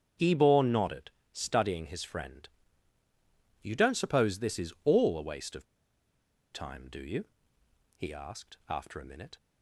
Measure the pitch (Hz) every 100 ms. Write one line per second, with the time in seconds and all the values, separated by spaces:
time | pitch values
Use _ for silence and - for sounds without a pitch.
0 | _ _ 175 160 147 143 131 117 92 -
1 | - _ _ - - 120 104 85 78 87
2 | - 87 67 67 - _ _ _ _ _
3 | _ _ _ _ _ _ - 117 233 247
4 | - 139 110 95 113 - 82 - 147 202
5 | 226 80 76 71 - 76 _ _ _ _
6 | _ _ _ _ _ - 76 67 64 69
7 | 69 113 214 _ _ _ _ _ _ _
8 | 85 73 71 110 - - _ 73 - 78
9 | 67 69 98 - _ _